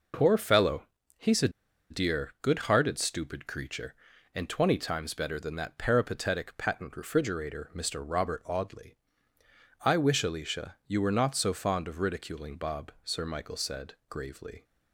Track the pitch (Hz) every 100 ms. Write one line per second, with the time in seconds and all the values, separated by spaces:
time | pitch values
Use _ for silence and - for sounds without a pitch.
0 | _ - 156 214 - 107 90 67 - _
1 | _ _ - 220 127 - _ _ _ -
2 | 87 78 67 _ 131 160 - 110 123 -
3 | - 87 78 71 - 76 - - 76 _
4 | - _ _ 95 87 - 175 120 - 82
5 | 78 - 78 78 80 80 78 - - 120
6 | 117 - - 90 - - - - 82 -
7 | - 175 135 82 76 76 - 85 - 73
8 | 71 85 90 80 - 90 95 - - _
9 | _ _ _ _ _ _ _ _ - 170
10 | 143 139 90 80 76 - 82 - _ 101
11 | 98 104 135 - 101 92 101 92 85 80
12 | 95 85 - 80 73 73 80 73 - -
13 | - - 82 76 - - - 69 69 -
14 | _ - 67 - - - _ _ _